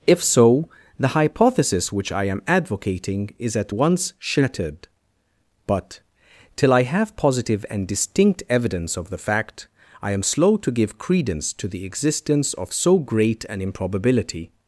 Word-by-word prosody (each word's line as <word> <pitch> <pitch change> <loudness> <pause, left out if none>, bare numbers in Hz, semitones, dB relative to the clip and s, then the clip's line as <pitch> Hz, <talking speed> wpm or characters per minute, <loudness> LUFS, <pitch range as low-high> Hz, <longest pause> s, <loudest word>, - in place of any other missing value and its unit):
If 175 0 +6
so, 125 +6 +6 0.3
the 135 - +1
hypothesis 155 - +2
which 100 -1 -4
I 100 - -2
am 100 0 -3
advocating 100 - -2
is 120 -2 -4
at 105 -1 -3
once 175 - +1
shattered; 105 - -2 0.8
but, - - -4 0.6
till 135 -3 +4
I 125 0 +6
have 215 +11 -2
positive 120 -7 0
and 100 -4 -4
distinct 185 - +2
evidence 115 -9 -1
of - - -8
the - - -8
fact, - - -3 0.3
I 100 - -3
am 100 0 -3
slow 180 - +4
to 140 - -3
give 110 -3 -2
credence 125 - -1
to - - -7
the 95 +1 -9
existence 145 +6 0
of - - -10
so 185 +2 +4
great 110 -5 0
an 105 -3 -8
improbability. 95 -1 -2
115 Hz, 150 wpm, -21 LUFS, 100-150 Hz, 0.8 s, If